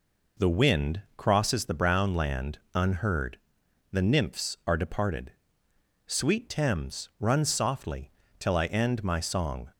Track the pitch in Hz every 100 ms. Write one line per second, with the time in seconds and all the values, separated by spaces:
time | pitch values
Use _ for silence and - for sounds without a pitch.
0 | _ _ _ _ 95 85 143 85 71 92
1 | - - - 101 104 117 - 76 87 90
2 | 98 87 73 67 67 71 _ 90 92 92
3 | 107 80 64 - _ _ _ _ _ 95
4 | 95 147 104 - - - - 82 87 -
5 | 104 71 64 _ _ _ _ _ _ _
6 | - - 131 220 - - 143 87 67 -
7 | - _ 104 143 151 - 117 135 - 67
8 | 67 _ _ _ - 85 85 104 120 120
9 | 95 82 - 98 78 64 64